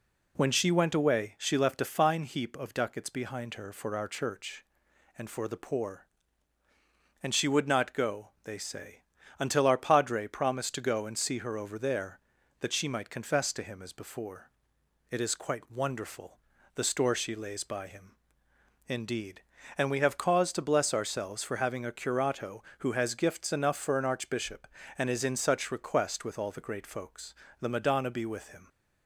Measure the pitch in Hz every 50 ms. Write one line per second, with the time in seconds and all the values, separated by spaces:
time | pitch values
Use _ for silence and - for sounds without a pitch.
0 | _ _ _ _ _ _ _ - 143 135 127 - - 180 175 170 170 160 175 156
1 | 147 151 127 110 104 107 - _ - - 151 135 139 131 - - 120 - - -
2 | 156 156 160 165 151 131 - 143 120 113 - 139 139 113 - - 120 110 - 117
3 | 110 - - 131 123 117 131 123 120 117 - 113 104 98 101 - - 110 104 104
4 | 107 104 - - 143 120 98 - - - - - _ _ _ _ _ _ _ _
5 | _ _ _ - 117 107 - - 110 107 117 - - - 147 127 113 98 95 -
6 | - _ _ _ _ _ _ _ _ _ _ _ _ _ _ _ _ _ _ _
7 | _ _ _ _ - 135 120 - - 143 139 147 143 139 139 127 127 - - -
8 | 123 113 101 104 104 - _ _ _ - 107 101 - - - 101 - 95 - -
9 | _ _ _ _ - - - - 135 131 - 143 131 135 131 123 - - 156 147
10 | 139 123 120 107 104 104 - - 143 131 127 127 117 - - 135 127 131 117 107
11 | 107 107 117 - - - 135 113 98 123 110 107 104 104 104 110 123 135 131 104
12 | 95 95 92 _ _ _ _ _ _ _ _ _ - 120 - - 160 147 127 110
13 | 104 - - 127 117 - 151 143 135 - - - 98 110 104 92 92 90 - -
14 | 104 - - 123 113 101 92 87 - _ _ _ _ _ _ _ _ _ _ _
15 | _ _ - 113 120 113 - - - - 135 110 - _ 113 123 135 139 131 113
16 | 104 - - - 92 90 - _ _ _ _ _ _ _ _ - 120 - - -
17 | 131 123 117 - - - 113 107 110 101 101 101 - _ 107 98 98 92 95 98
18 | 90 95 _ _ _ _ _ _ _ _ _ _ _ _ _ _ _ - 131 120
19 | 113 107 120 113 104 95 92 - _ _ _ - - - - - 139 139 139 139
20 | 143 143 - - - 175 175 180 180 175 - - 143 143 151 147 139 - - 110
21 | 107 - - 120 101 92 101 110 - - 131 110 131 123 123 127 120 120 117 -
22 | - 135 123 127 135 139 139 - 110 95 98 110 _ - - _ - 131 110 127
23 | 123 117 117 - 165 165 - - - - 165 143 143 143 143 - - - 139 135
24 | 135 131 127 - - _ 135 117 - - - - - _ - - - - - -
25 | 131 123 123 113 131 131 131 127 - - 135 - - - 131 123 - - - 135
26 | 104 90 - - - 117 - - 104 101 - - - - 107 101 - - - 110
27 | 92 - _ - - - - - - - - _ 123 120 120 117 110 143 135 135
28 | 131 123 117 120 113 113 110 98 - - - - 92 - _ _ _ _ _ _
29 | _